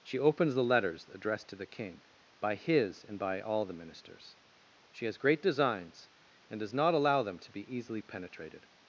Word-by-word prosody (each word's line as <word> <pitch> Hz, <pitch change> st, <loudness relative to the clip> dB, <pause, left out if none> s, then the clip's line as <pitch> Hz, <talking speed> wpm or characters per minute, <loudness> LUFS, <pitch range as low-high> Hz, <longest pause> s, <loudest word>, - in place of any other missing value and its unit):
She 130 Hz, -, -4 dB
opens 155 Hz, -1 st, +4 dB
the 130 Hz, -, +4 dB
letters 120 Hz, -1 st, +2 dB
addressed -, -, -4 dB
to -, -, -12 dB
the -, -, -9 dB
king -, -, -11 dB, 0.4 s
by 105 Hz, 0 st, 0 dB
his 150 Hz, +10 st, +1 dB
and 105 Hz, -3 st, -11 dB
by 95 Hz, -1 st, -2 dB
all 110 Hz, +1 st, -1 dB
the 95 Hz, -, -10 dB
ministers.... 80 Hz, -2 st, -17 dB, 0.6 s
She 120 Hz, -, -7 dB
has 110 Hz, -5 st, -4 dB
great 150 Hz, -, +3 dB
designs, 130 Hz, -, 0 dB, 0.4 s
and 110 Hz, -, -8 dB
does 110 Hz, +2 st, -7 dB
not 160 Hz, +5 st, +4 dB
allow 140 Hz, -2 st, +5 dB
them 100 Hz, -7 st, -6 dB
to -, -, -18 dB
be 100 Hz, +6 st, -10 dB
easily 115 Hz, -3 st, -6 dB
penetrated. 95 Hz, -2 st, -13 dB
115 Hz, 190 wpm, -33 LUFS, 100-140 Hz, 0.6 s, allow